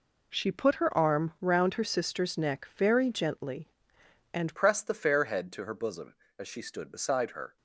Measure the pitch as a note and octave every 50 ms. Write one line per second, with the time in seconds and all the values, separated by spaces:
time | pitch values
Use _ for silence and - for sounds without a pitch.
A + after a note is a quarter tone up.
0 | _ _ _ _ _ _ - - - G3+ F3+ - - C4+ C#4+ - E4+ - - D#3+
1 | D#3+ D#3 D3+ D3 E3 D#3+ - _ F#3 F3+ F3 F3 F3+ F#3 - - A3 - - F#3
2 | E3+ - - - F3+ F3+ - - D#3 D3 C3+ - - - _ - F#3+ G#3 A3+ B3+
3 | C4 B3+ A3+ - E3+ D#3 - _ D3 C#3 B2+ D3+ D#3 _ _ _ _ _ _ _
4 | - - _ _ _ _ - E3+ E3+ D#3+ - - - G3+ G#3 - - - G#3 -
5 | - D3+ C#3+ D3 D3 A2 A2 F#2 F2+ F2+ - - G2 G#2 A2 - A#2 A2 F#2 E2
6 | C#2+ B1 _ _ _ _ _ - G2 - - - - - - - D#2+ C#2 - -
7 | - - C3+ C3 B2 - - D#2 C2 - _ _